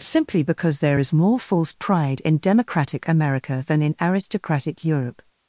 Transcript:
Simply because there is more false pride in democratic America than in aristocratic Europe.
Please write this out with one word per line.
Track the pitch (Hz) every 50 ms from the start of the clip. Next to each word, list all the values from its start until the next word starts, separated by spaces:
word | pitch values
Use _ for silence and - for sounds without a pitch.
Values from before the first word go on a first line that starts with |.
Simply | - - - 320 311 - - 180
because | 143 160 165 - - 165 147 -
there | - 147 143
is | 135 139 -
more | - 151 170 202 240
false | 247 - - 196 170 160 - -
pride | _ - - 196 170 151 135 135 131
in | - 160 160
democratic | 151 - 185 202 233 240 - - 170 143 - - 127 -
America | - 160 160 156 143 135 131 - - 135 131 143
than | - 156 151
in | 151 151 151 -
aristocratic | 175 175 185 196 - - - 202 - - 160 139 - 160 - - -
Europe. | 160 156 143 127 120 - - _ _ _ _ _